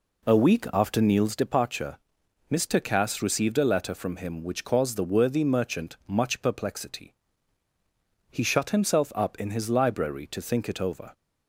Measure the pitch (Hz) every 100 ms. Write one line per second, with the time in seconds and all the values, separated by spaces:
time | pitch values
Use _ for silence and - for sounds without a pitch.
0 | _ _ - 110 139 233 - 98 107 113
1 | 107 101 107 - 127 139 120 - 73 -
2 | _ _ _ _ _ 156 - 185 - 101
3 | 107 - 101 - 110 123 139 92 - 90
4 | 92 87 90 82 85 90 - 123 131 110
5 | 90 104 127 147 147 127 117 - 82 -
6 | - 101 131 - 127 - 101 - - -
7 | - _ _ _ _ _ _ _ _ _
8 | _ _ _ - 120 147 139 208 202 160
9 | 143 - 101 - 104 110 110 120 131 101
10 | 76 69 73 - - 120 110 95 92 85
11 | - _ _ _